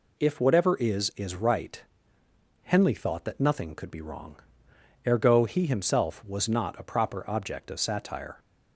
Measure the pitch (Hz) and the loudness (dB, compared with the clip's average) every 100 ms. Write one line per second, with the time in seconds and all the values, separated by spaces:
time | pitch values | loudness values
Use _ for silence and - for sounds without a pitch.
0 | _ _ 147 - 123 165 175 180 117 98 | _ _ -2 2 4 6 4 0 0 0
1 | 101 - 95 87 113 101 - - _ _ | -4 -6 -8 0 2 2 -2 -16 _ _
2 | _ _ _ _ _ _ - 185 190 107 | _ _ _ _ _ _ 2 4 4 2
3 | - 82 - - 143 - 82 76 90 80 | -4 -4 -6 0 0 0 -6 -10 -10 -10
4 | 78 73 73 73 _ _ _ _ _ _ | -10 -12 -14 -18 _ _ _ _ _ _
5 | 123 120 123 120 117 180 165 113 - 131 | 0 4 6 6 4 0 0 -2 0 0
6 | 82 - 98 98 113 113 92 - - 120 | 0 -4 -8 -4 0 0 -2 -8 -4 -2
7 | 110 98 - 107 101 69 - - - 104 | -2 -4 -4 -6 -4 -10 -8 -6 -4 -4
8 | - 69 64 - _ _ _ | -6 -10 -10 -14 _ _ _